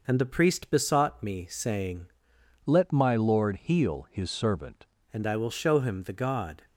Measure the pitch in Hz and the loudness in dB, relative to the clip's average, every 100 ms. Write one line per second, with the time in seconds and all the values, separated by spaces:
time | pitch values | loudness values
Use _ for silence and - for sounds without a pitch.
0 | - 127 127 - 175 - - 143 - 147 | 0 0 0 2 2 2 -2 0 2 2
1 | 143 - 107 95 90 - 123 104 95 87 | 2 -2 -8 -8 -10 -6 -4 -2 -4 -8
2 | 87 _ _ _ _ _ - 165 180 143 | -12 _ _ _ _ _ 2 2 4 2
3 | 131 117 110 110 104 95 - 170 113 71 | 4 4 4 4 2 -2 0 2 2 -2
4 | - - 90 - 113 90 90 - - _ | -8 -6 -6 -2 -2 -2 -6 -18 -20 _
5 | _ 110 107 107 117 - 160 151 127 95 | _ -6 -4 -2 -4 -2 2 2 2 -4
6 | 92 98 127 131 85 78 _ | -8 -6 -4 -4 -6 -12 _